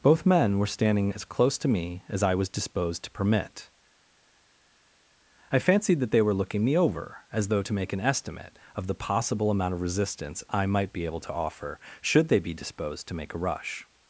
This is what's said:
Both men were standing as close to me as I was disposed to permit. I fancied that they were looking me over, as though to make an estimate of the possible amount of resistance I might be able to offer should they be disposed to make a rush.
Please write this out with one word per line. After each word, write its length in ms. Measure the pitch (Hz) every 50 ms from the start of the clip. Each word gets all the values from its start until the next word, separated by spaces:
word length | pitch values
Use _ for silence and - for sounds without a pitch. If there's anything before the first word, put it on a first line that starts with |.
Both 240 | - - 160 165 -
men 320 | 185 185 170 131 101 98
were 100 | 98 101
standing 460 | 101 - - 110 107 107 104 98 101 98
as 120 | 107 -
close 340 | _ - - 120 - - -
to 80 | -
me 360 | 143 113 90 82 87 87 87 - -
as 140 | 104 95 98
I 100 | 95 92
was 160 | 92 98 92
disposed 540 | - 110 - - _ 98 87 85 85 - -
to 80 | -
permit. 580 | _ - 98 101 110 101 - - _ - - - _ _ _ _ _ _ _ _ _ _ _ _ _ _ _ _ _ _ _ _ _ _ _ _ _ _ _ _ _ _ _ _ _ _ _ _
I 60 | -
fancied 420 | 131 - - 185 208 - - 175 147
that 120 | 131 110
they 100 | - 113
were 120 | 107 104 101
looking 300 | 95 95 - - 104 107
me 140 | 127 147
over, 480 | 175 180 127 87 76 - - - - - _
as 160 | - 110 104
though 160 | 98 107 101
to 120 | 98 - 104
make 200 | 101 95 - -
an 80 | 95
estimate 580 | 101 131 143 - - - - - - - _ - - - -
of 120 | - 92
the 80 | 92 95
possible 540 | - - - 101 110 120 - 123 104 110 107
amount 260 | 104 98 92 90 90
of 60 | 87
resistance 600 | 90 87 87 101 101 95 - - 78 73 73 - - -
I 160 | - 101 98
might 260 | 95 101 101 101 95
be 140 | - 95 82
able 140 | 82 80 82
to 120 | - - -
offer 460 | 82 80 78 - - - 73 76 - - - - -
should 260 | - - - 151 160
they 120 | 160 135 101
be 140 | 85 85 82
disposed 540 | 78 - - - - 80 76 73 - -
to 60 | - 87
make 200 | 82 76 71 -
a 40 |
rush. 500 | 85 87 92 73 - - - - - - _ _ _ _